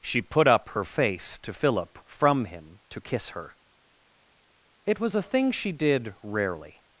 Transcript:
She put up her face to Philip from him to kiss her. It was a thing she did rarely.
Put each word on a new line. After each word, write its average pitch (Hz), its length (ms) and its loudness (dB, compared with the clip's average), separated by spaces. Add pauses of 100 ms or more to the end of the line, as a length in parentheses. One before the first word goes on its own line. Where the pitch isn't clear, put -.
She 123 200 -2
put 151 260 4
up 120 220 6
her 107 140 -4
face 98 600 -2
to 107 100 -10
Philip 107 520 0
from 143 400 2
him 85 340 -16 (100)
to - 100 -12
kiss - 300 -6
her. - 260 -14 (1300)
It 208 140 0
was 220 140 -2
a 208 80 0
thing 262 300 0
she - 200 -4
did 139 520 0
rarely. 95 600 -4 (160)